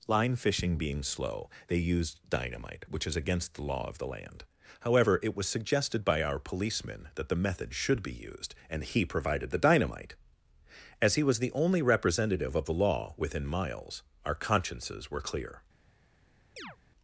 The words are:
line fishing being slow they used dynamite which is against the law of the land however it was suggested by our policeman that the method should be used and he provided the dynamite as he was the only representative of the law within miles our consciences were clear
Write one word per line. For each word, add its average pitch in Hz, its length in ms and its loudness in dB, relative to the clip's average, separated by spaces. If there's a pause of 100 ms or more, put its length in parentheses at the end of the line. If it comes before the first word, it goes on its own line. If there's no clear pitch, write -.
line 113 280 4
fishing 90 420 2
being 73 260 -2
slow - 460 -6 (180)
they 87 100 2
used 85 500 0
dynamite 60 640 -6
which 71 160 -4
is - 100 -4
against 85 380 -2
the - 80 -10
law 67 260 -4
of - 120 -12
the 67 80 -4
land 50 360 -10 (360)
however 117 420 6
it 107 140 0
was 98 120 -2
suggested 113 560 0
by 78 200 2
our 71 160 0
policeman 92 760 -6
that - 140 -6
the 90 60 2
method 87 380 -2
should - 280 0
be 65 120 -8
used 57 420 -12 (140)
and 78 140 -4
he 95 220 0
provided 71 460 -2
the 87 80 0
dynamite 85 560 4 (840)
as 107 140 4
he 151 80 2
was 131 160 4
the 123 140 0
only 170 300 2
representative 95 760 2
of 73 80 2
the 80 100 -2
law 82 440 2
within 73 280 -2
miles 67 560 -6 (220)
our 76 100 -2
consciences - 760 -2
were 69 120 -4
clear - 440 -6 (1400)